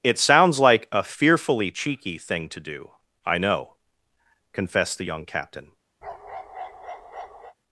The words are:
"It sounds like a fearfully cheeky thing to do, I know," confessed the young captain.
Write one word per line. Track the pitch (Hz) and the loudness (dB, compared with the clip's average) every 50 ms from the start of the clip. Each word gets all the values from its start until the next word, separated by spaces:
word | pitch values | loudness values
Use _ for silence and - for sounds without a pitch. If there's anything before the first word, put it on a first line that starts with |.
| - | 2
"It | 123 113 - | 0 0 2
sounds | - - 143 156 185 180 151 131 | 4 6 6 8 8 6 4 6
like | 135 127 117 113 - _ | 6 6 6 4 0 _
a | - 101 - | -4 -4 -4
fearfully | - - - 147 156 165 151 - - 139 113 101 90 | -4 -4 0 2 2 2 2 2 -2 -2 -2 -2 -4
cheeky | - - - 147 139 - _ 95 85 | -6 -6 -6 -6 -6 -6 _ -12 -12
thing | 78 - - 98 85 80 76 | -12 -8 -6 -6 -6 -6 -10
to | - - | -14 -14
do, | 78 78 73 67 - - _ _ _ _ _ _ _ | -14 -14 -14 -14 -16 -20 _ _ _ _ _ _ _
I | 85 87 | -4 -2
know," | 87 92 101 - 69 - - _ _ _ _ _ _ _ _ _ _ _ _ _ _ _ _ - | 0 0 0 0 -2 -2 -12 _ _ _ _ _ _ _ _ _ _ _ _ _ _ _ _ -8
confessed | - 98 90 - 98 92 - - | -8 -8 -2 0 0 0 0 -4
the | - | -8
young | 92 87 80 80 76 | -8 -8 -8 -10 -12
captain. | - - 78 69 _ - 69 69 76 _ _ _ _ _ _ - - - - - - - - - - - - - - - - - - - - - - - - - - - - - - _ _ _ _ | -8 -8 -8 -8 _ -14 -18 -18 -18 _ _ _ _ _ _ -18 -18 -16 -16 -18 -18 -16 -16 -18 -18 -16 -16 -16 -16 -16 -20 -18 -18 -18 -18 -20 -20 -18 -18 -18 -18 -20 -20 -20 -20 _ _ _ _